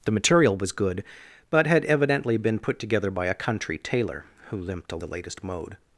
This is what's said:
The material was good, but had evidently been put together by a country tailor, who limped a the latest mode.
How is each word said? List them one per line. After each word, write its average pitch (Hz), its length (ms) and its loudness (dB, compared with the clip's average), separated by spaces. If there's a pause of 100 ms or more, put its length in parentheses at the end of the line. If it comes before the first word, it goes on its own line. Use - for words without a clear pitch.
The - 60 0
material 110 460 4
was 95 140 -2
good, 95 320 -2 (460)
but 160 180 4
had 160 180 4
evidently 139 520 2
been 110 220 0
put - 200 -4
together 104 320 0
by 90 160 -2
a 92 60 0
country 101 440 -4
tailor, 85 480 -2 (240)
who 113 80 -6
limped 90 340 -8
a 85 100 -6
the 82 60 -10
latest 87 360 -10
mode. 92 340 -10 (200)